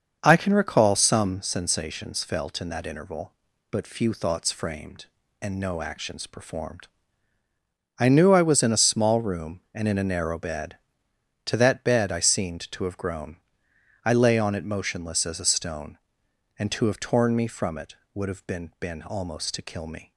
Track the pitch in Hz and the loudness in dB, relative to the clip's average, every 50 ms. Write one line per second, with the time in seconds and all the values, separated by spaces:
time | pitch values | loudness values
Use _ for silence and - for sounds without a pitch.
0 | _ _ _ _ - 151 160 170 - 196 202 208 196 - - - 110 104 101 - | _ _ _ _ 8 8 8 8 6 2 2 2 2 4 4 6 6 6 6 4
1 | - - 123 110 104 95 92 95 - - - 101 90 90 - - 80 78 - - | 2 4 4 2 2 0 -2 -4 -6 -6 -6 -4 -2 -2 -4 -4 -4 -8 -10 -10
2 | - - 87 - - - - 82 71 76 - - 92 87 82 82 87 90 76 76 | -12 -8 -8 -8 -6 -4 -6 -6 -6 -6 -8 -10 -8 -8 -8 -8 -8 -10 -10 -10
3 | 76 - 80 76 90 - _ _ _ _ _ _ _ _ - 104 - - - - | -12 -10 -10 -10 -10 -12 _ _ _ _ _ _ _ _ -6 -6 -6 -6 -6 -2
4 | 120 113 107 - - 85 82 80 - - - - - 85 78 76 76 76 80 - | -2 -2 -2 -2 -2 -2 -2 -2 -4 -6 -6 -4 -8 -8 -8 -8 -12 -16 -16 -18
5 | - _ _ _ _ _ _ _ - 104 95 95 98 95 87 82 76 76 80 - | -20 _ _ _ _ _ _ _ -8 -6 -4 -4 -4 -4 -4 -4 -6 -8 -8 -10
6 | - - 80 - - - - - - - - 78 80 76 - 92 - _ _ _ | -10 -12 -10 -12 -14 -14 -14 -18 -14 -10 -10 -8 -8 -10 -12 -16 -20 _ _ _
7 | _ _ _ _ _ _ _ _ _ _ _ _ _ _ _ _ _ _ _ - | _ _ _ _ _ _ _ _ _ _ _ _ _ _ _ _ _ _ _ 2
8 | 120 127 135 151 175 196 196 180 170 160 147 - - 117 110 - - - - 113 | 4 6 8 8 8 8 6 6 6 4 4 4 4 2 2 2 2 2 2 2
9 | 107 110 113 117 117 104 90 85 80 80 85 90 _ _ - 110 107 107 101 98 | 2 4 4 2 0 -2 -4 -4 -6 -10 -12 -14 _ _ -8 -4 -2 0 0 0
10 | 98 95 92 87 85 80 82 85 87 87 80 76 76 82 - _ _ _ _ _ | 0 0 0 -2 -2 -2 -4 -4 -4 -6 -6 -6 -6 -10 -14 _ _ _ _ _
11 | _ _ _ _ _ _ _ _ _ - - 110 120 131 - - _ 123 123 117 | _ _ _ _ _ _ _ _ _ -4 2 4 4 4 4 2 _ 2 2 2
12 | 104 92 87 85 - - - - 98 87 85 85 - - - - 98 90 87 - | 2 0 -2 0 2 2 2 0 -2 -4 -6 -8 -10 -12 -6 -6 -4 -6 -4 -6
13 | - 90 82 78 73 76 80 _ _ _ _ _ _ _ _ _ _ _ _ _ | -6 -6 -6 -6 -10 -12 -14 _ _ _ _ _ _ _ _ _ _ _ _ _
14 | _ 113 120 120 123 120 117 113 107 104 101 101 78 104 104 98 92 - - 90 | _ 2 4 6 6 6 6 4 2 0 -2 -4 -4 -4 -4 -4 -4 -4 -6 -6
15 | 85 82 82 - - 85 82 - 87 - - - - 87 80 76 73 80 95 _ | -8 -4 -4 -4 -4 -4 -6 -4 -2 -2 -2 0 -4 -6 -8 -8 -10 -14 -16 _
16 | _ _ _ _ _ _ _ _ _ _ _ - 104 104 - - 123 107 98 - | _ _ _ _ _ _ _ _ _ _ _ -6 -4 -4 0 0 0 0 0 -2
17 | - - - 120 120 117 117 117 117 110 - - 104 90 80 76 76 _ - _ | -4 0 2 2 2 2 2 0 -2 -4 -4 -6 -6 -4 -4 -8 -12 _ -18 _
18 | _ _ _ 101 101 95 95 - _ - 98 87 85 80 _ _ - 87 82 78 | _ _ _ -6 -6 -6 -6 -10 _ -8 -8 -8 -8 -12 _ _ -8 -8 -8 -10
19 | 78 - 107 101 92 87 78 - - - - - - - - 90 80 80 78 80 | -10 -8 -6 -6 -6 -6 -8 -8 -8 -8 -8 -10 -12 -12 -10 -10 -10 -10 -12 -14
20 | - _ _ | -16 _ _